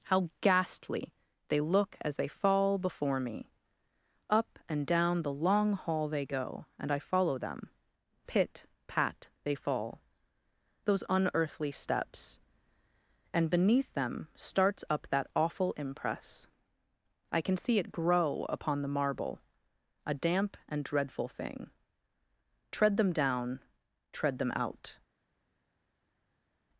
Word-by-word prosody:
How 185 -2 +2
ghastly 185 -2 +2 0.4
they 150 - +3
look 190 +6 +2
as 150 -2 -2
they - - -1
fall 195 +4 +3
before 145 -8 -1
me! 120 -4 -6 0.8
Up 220 +1 +2
and 150 -2 -1
down 170 0 +3
the 145 -2 -2
long 200 +8 +3
hall 160 -5 -1
they 145 -2 -2
go, 135 +1 -4
and 145 - -3
I 145 - +2
follow 185 -3 +2
them. - - -7 0.6
Pit, - - 0 0.2
pat - - -1 0.2
they 145 0 0
fall, 140 - -3 0.9
those 200 -2 +3
unearthly 165 -5 +1
steps, - - -4 0.9
and 165 -1 +3
beneath 205 +10 +4
them 140 +3 -3
starts 195 +1 +2
up 150 - -1
that 140 0 +1
awful 170 +3 +2
impress. 135 -2 -6 0.8
I 165 - +2
can 185 +3 +1
see 215 +4 +3
it 180 - -4
grow 170 -2 +2
upon 145 -2 -1
the 140 - -3
marble, 140 0 -2 0.6
a 150 - 0
damp 175 +8 +1
and 150 -1 -3
dreadful 140 -1 -1
thing. - - -9 1.0
Tread 210 -1 +4
them 195 -5 +4
down; 130 -4 0 0.5
tread - - -1
them - - 0
out - - -4
165 Hz, 125 wpm, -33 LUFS, 145-190 Hz, 1.0 s, beneath